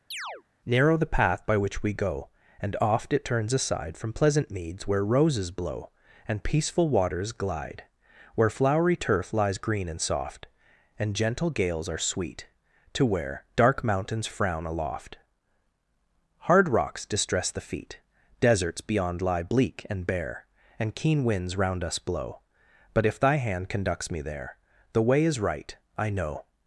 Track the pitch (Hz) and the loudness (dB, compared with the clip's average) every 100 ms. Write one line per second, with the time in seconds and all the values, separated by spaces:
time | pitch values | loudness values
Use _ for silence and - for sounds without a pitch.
0 | _ - - 508 _ _ - 120 147 160 | _ -12 -10 -12 _ _ -2 2 4 4
1 | 160 - 104 92 - 107 98 - 107 101 | 2 2 2 2 0 0 0 -2 -4 -2
2 | 98 69 - _ _ - 104 - 113 110 | -4 -4 -10 _ _ -8 -6 -2 0 0
3 | - 143 - 120 107 131 - 90 82 82 | 0 -2 0 -2 0 -2 -2 -4 -4 -8
4 | 113 - 151 147 - 98 82 95 - 101 | -8 2 4 4 -2 -6 -8 -8 0 0
5 | 104 127 160 123 87 92 87 62 - _ | 2 4 4 2 -4 -6 -6 -6 -12 _
6 | _ - - 104 - 151 - - 165 113 | _ -16 -6 -2 0 0 2 0 2 4
7 | 90 85 104 - 95 80 67 - - _ | 2 -2 -6 -4 -4 -4 -8 -12 -18 _
8 | _ - - - 110 - 135 156 175 175 | _ -20 -10 2 2 4 2 4 2 2
9 | - 95 - 110 101 95 - 107 87 82 | 2 0 0 0 0 0 -2 -2 -4 -6
10 | - 78 67 - - _ _ _ _ - | -2 -2 -2 -12 -20 _ _ _ _ -4
11 | 107 101 110 123 170 131 90 82 82 80 | -2 0 0 0 -2 0 0 0 -4 -4
12 | - - 80 - - _ _ _ _ - | -4 -4 -6 -8 -20 _ _ _ _ 0
13 | 131 92 67 71 _ - 120 135 117 95 | 2 2 -2 -10 _ 4 4 4 -2 -2
14 | 95 113 - - 98 82 82 82 76 - | -2 -6 -6 -2 -2 -2 -4 -4 -4 -6
15 | - - _ _ _ _ _ _ _ _ | -12 -20 _ _ _ _ _ _ _ _
16 | _ _ _ _ - 185 180 107 69 - | _ _ _ _ 4 6 6 2 0 -6
17 | - 104 - 92 - - - 85 - - | -4 -4 0 -2 -2 -8 -8 -10 -10 -20
18 | _ _ _ _ 120 107 87 - - 104 | _ _ _ _ 4 4 2 -4 -2 0
19 | 90 87 92 87 85 117 104 - - 98 | 0 -2 0 0 2 2 2 -2 -6 -4
20 | 87 92 69 58 _ _ _ - 110 - | -2 -4 -4 -8 _ _ _ -6 -6 0
21 | 156 151 120 98 90 95 92 92 85 - | 2 2 2 0 -2 0 0 0 -4 -4
22 | - 82 60 - _ _ _ _ _ - | -4 -4 -6 -10 _ _ _ _ _ 2
23 | 107 - 135 151 120 90 95 104 92 85 | 2 2 2 2 -2 -4 -4 -4 -2 -4
24 | - 85 71 73 64 - _ _ _ 113 | -6 -6 -6 -8 -12 -16 _ _ _ 2
25 | 113 139 160 135 95 76 - - _ - | 4 4 2 2 -2 -2 -10 -20 _ -6
26 | 107 98 78 71 - _ | -2 -2 -2 -6 -12 _